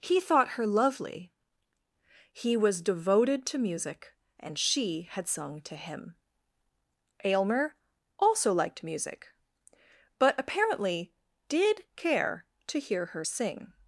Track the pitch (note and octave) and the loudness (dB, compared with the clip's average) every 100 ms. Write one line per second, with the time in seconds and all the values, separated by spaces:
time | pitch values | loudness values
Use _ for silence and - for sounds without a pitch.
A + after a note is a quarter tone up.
0 | - F#4 - D4+ B3 - A3 G#3 C4+ C4+ | 2 0 4 2 2 -2 0 2 2 0
1 | - - F3+ _ _ _ _ _ _ _ | -10 -10 -16 _ _ _ _ _ _ _
2 | _ - _ - A#3+ A#3 G#3 F3+ E3+ F3 | _ -20 _ -6 0 4 4 2 0 0
3 | E3+ G3+ B3 C#4 C4+ C#4+ A3 E3 D3 - | 4 6 6 2 -2 -2 -2 -2 -6 -10
4 | - _ _ _ C#3+ D3 - C#4+ G#3+ D#3+ | -18 _ _ _ -10 -4 0 0 -2 -4
5 | F3 - E3 - D3 D3+ - D#3 E3 D3+ | -6 -8 -4 -6 -6 -10 -14 -14 -12 -12
6 | F3 E3+ _ _ _ _ _ _ _ _ | -14 -18 _ _ _ _ _ _ _ _
7 | _ _ G3 F#3+ G3 B3 D4+ _ _ _ | _ _ 0 0 2 0 -2 _ _ _
8 | _ - G#4 A4 G#3+ F3 - - D#3+ D#3+ | _ 2 2 4 2 2 0 -4 -8 -6
9 | - - - _ _ _ _ _ _ _ | -6 -10 -20 _ _ _ _ _ _ _
10 | _ _ C4+ - C4+ F#4+ A4 F4+ G3+ F3 | _ _ 4 4 -4 0 2 2 -2 -2
11 | F3 _ _ _ _ D4+ G#4 G#4 - - | -6 _ _ _ _ 2 2 0 -6 -6
12 | E4+ C#4+ - E3+ _ _ - D4 - F#3 | 0 2 0 -4 _ _ -6 -6 -2 -4
13 | E3+ D#3+ D#3+ - G#3+ - - _ | -4 -6 -6 -4 -6 -6 -16 _